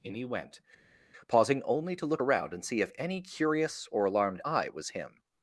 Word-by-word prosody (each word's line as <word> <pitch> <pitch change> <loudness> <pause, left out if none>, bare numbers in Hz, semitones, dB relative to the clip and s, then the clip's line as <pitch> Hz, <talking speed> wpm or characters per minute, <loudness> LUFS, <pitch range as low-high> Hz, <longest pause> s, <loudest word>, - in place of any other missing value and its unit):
In 95 - -10
he 120 +3 -6
went, 125 - -7 0.7
pausing 130 +4 +5
only 180 +4 0
to 175 -3 -5
look 160 +1 +1
around 140 - +2
and 90 0 -9
see 105 +4 0
if - - -2
any 185 +2 -4
curious 155 -4 0
or 105 - +1
alarmed 100 -1 +2
eye - - +1
was - - -8
him. - - -10
140 Hz, 200 wpm, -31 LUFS, 105-160 Hz, 0.7 s, pausing